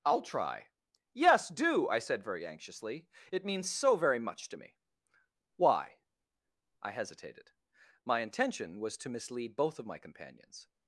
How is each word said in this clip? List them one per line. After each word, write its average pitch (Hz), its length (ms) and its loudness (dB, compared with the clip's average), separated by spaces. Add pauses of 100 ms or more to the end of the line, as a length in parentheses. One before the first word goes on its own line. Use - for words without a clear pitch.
I'll 254 200 2
try." 69 460 -4 (440)
"Yes 294 360 6
do!" 233 380 2
I 113 120 2
said 117 240 -2
very 92 200 -4
anxiously. 107 640 -10 (240)
"It 185 140 -4
means 190 240 -4
so 262 280 4
very 147 200 4
much 110 320 -6
to 95 80 -10
me." - 220 -20 (800)
"Why?" 123 420 4 (800)
I 101 80 -6
hesitated. 101 640 -10 (520)
My 117 180 0
intention 110 580 -2
was 107 180 -4
to 127 160 -8
mislead 120 420 -8
both 156 220 0
of 123 80 -12
my 87 140 -10
companions. - 720 -18 (180)